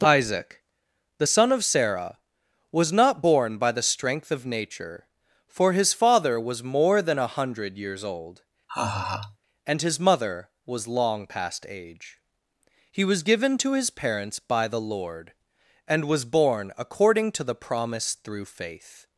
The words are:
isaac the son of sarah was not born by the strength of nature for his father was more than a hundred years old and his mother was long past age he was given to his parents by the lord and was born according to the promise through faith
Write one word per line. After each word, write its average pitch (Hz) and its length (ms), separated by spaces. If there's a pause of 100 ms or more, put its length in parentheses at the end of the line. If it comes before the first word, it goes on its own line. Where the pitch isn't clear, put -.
isaac 123 580 (580)
the 147 80
son 226 260
of 247 140
sarah 101 540 (520)
was 165 220
not 220 300
born 131 360
by 120 140
the 117 120
strength - 480
of 131 140
nature 107 600 (400)
for 185 260
his 190 200
father 185 460
was 117 240
more 156 380
than 156 160
a 123 160
hundred 107 460
years 98 240
old 90 400 (1200)
and 147 160
his 160 180
mother 117 500 (160)
was 120 200
long 117 420
past - 420
age 85 480 (760)
he 196 140
was 185 180
given 226 360
to 269 160
his 262 180
parents 104 480
by 113 280
the 113 140
lord 87 520 (540)
and 156 180
was 143 200
born 117 500
according 214 580
to 151 100
the 123 120
promise 117 600
through 101 300
faith - 600 (120)